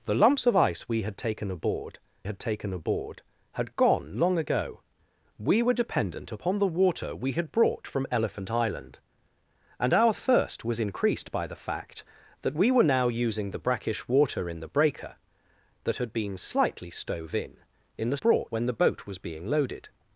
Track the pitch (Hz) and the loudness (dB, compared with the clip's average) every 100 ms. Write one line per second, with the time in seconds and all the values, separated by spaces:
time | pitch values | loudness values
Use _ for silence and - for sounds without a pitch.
0 | - 113 220 285 247 196 117 87 - 113 | 0 4 4 4 2 4 2 0 -2 -2
1 | 101 101 117 110 101 90 110 85 73 - | -2 -4 -4 -2 -4 -2 -2 -2 -6 -14
2 | _ _ 101 101 113 110 107 90 113 95 | _ _ -8 -6 -4 -4 -4 -4 -2 -2
3 | 67 95 _ _ _ - 120 - 247 107 | -4 -12 _ _ _ -6 -4 2 2 2
4 | 73 101 175 180 147 127 76 64 _ _ | -2 0 0 0 0 -2 -2 -8 _ _
5 | _ _ _ - 110 214 240 240 240 - | _ _ _ -6 0 2 2 0 0 0
6 | 101 78 78 110 175 202 196 165 190 - | -2 -4 -10 -6 -4 0 0 2 2 2
7 | 76 82 131 135 165 226 185 - - 139 | -6 -4 -2 -2 -2 2 2 0 -4 -4
8 | 135 120 110 - 98 117 113 78 67 - | 0 0 0 -4 -4 0 0 -2 -10 -20
9 | _ _ _ _ _ _ _ _ 127 180 | _ _ _ _ _ _ _ _ 0 4
10 | 233 202 - 226 82 - 113 113 104 - | 4 2 4 4 2 -4 -4 0 -2 0
11 | 214 147 - 95 85 - - 80 - - | 0 0 -2 -4 -4 -6 -6 -6 -8 -16
12 | - - - _ 131 151 226 254 165 131 | -18 -20 -20 _ -4 2 4 6 4 4
13 | 123 117 120 107 101 90 123 123 - 107 | 2 0 0 0 -4 -2 -2 0 -2 -4
14 | - 131 147 - 87 85 80 139 156 - | 2 4 4 0 -4 -6 -2 2 2 0
15 | - - _ _ _ _ _ _ - - | -14 -14 _ _ _ _ _ _ -4 -2
16 | 120 113 101 95 - - 190 - 87 - | -2 -2 -2 -4 -2 0 0 -2 -10 -8
17 | - 87 80 107 71 67 _ _ _ - | -4 -4 -2 -4 -4 -12 _ _ _ -4
18 | 113 139 233 160 - 113 120 120 175 120 | -2 2 2 2 2 -2 -2 2 0 0
19 | - 92 87 78 92 151 123 78 - _ | -10 -8 -8 -8 -2 0 0 -4 -12 _
20 | _ | _